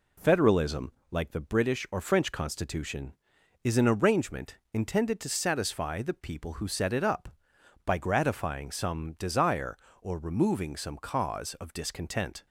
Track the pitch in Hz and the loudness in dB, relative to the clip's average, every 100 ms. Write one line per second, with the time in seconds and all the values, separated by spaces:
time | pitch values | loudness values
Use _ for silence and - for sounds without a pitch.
0 | _ _ - 180 131 92 76 73 64 _ | _ _ 4 6 8 6 2 -2 -8 _
1 | _ 85 80 85 73 113 120 127 - 98 | _ -4 -2 -4 0 2 2 0 -4 -6
2 | - 185 151 - 76 - 80 80 73 71 | 2 2 2 -4 -6 -4 -6 -6 -6 -8
3 | 69 - _ _ _ _ 120 117 120 107 | -10 -14 _ _ _ _ 2 6 6 6
4 | 180 214 - 73 - - _ 110 110 202 | 4 4 0 -8 -12 -16 _ -4 0 0
5 | 226 208 - - 180 147 95 - 76 82 | 0 -2 -4 -2 0 0 -2 -2 -4 -2
6 | 135 - - 80 85 80 101 - 95 120 | -4 -6 -8 -8 -8 -6 -6 0 0 2
7 | 202 - - - _ _ _ _ - 90 | 0 -2 -8 -20 _ _ _ _ -2 0
8 | 90 107 151 - 87 69 71 - 92 82 | 2 2 2 -2 -4 -4 -8 -4 -2 -2
9 | 80 80 92 95 170 92 64 - _ _ | -6 -4 -2 2 2 2 -4 -10 _ _
10 | 95 85 80 95 202 143 80 71 - 71 | -6 -4 -2 2 2 2 -4 -6 -8 -8
11 | - 135 80 52 - - 82 - 78 - | -4 -2 -2 -4 -8 -10 -10 -8 -8 -8
12 | 82 - 92 - _ | -6 -4 -4 -8 _